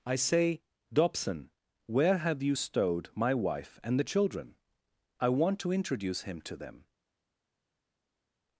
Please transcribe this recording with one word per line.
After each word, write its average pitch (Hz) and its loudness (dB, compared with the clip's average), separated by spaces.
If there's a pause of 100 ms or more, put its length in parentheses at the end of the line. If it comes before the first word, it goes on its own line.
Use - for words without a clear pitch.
"I 127 -2
say, 170 2 (280)
Dobson, 107 0 (340)
where 156 2
have 156 -2
you 143 2
stowed 90 0
my 117 0
wife 87 -2
and 123 0
the 147 0
children? 131 -2 (640)
I 123 2
want 165 2
to 180 -2
introduce 107 -2
him 87 -8
to - -10
them." 67 -14 (1700)